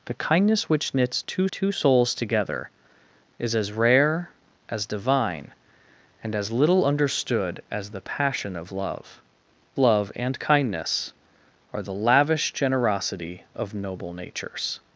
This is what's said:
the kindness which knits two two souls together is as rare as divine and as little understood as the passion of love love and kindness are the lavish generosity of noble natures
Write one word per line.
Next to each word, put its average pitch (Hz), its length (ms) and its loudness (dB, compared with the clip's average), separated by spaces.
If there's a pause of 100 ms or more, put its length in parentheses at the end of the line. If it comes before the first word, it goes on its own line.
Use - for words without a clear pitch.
the - 100 -6
kindness 202 540 2
which 151 260 0
knits 127 260 2
two - 260 -2
two 196 240 -2
souls 127 440 4
together 101 560 -2 (680)
is 117 160 -2
as 104 180 0
rare 139 580 4 (400)
as 107 160 -4
divine 107 640 0 (760)
and 110 120 -4
as 104 160 -4
little 151 360 2
understood 131 840 0
as 101 200 -6
the 104 100 -8
passion 131 560 -4
of 85 160 -10
love 95 320 -4 (720)
love 107 360 4
and 127 240 -4
kindness 117 760 0 (640)
are 104 80 -4
the 98 120 -6
lavish 135 580 4
generosity 101 920 -2 (120)
of 107 180 -6
noble 95 380 -6
natures - 680 -8 (160)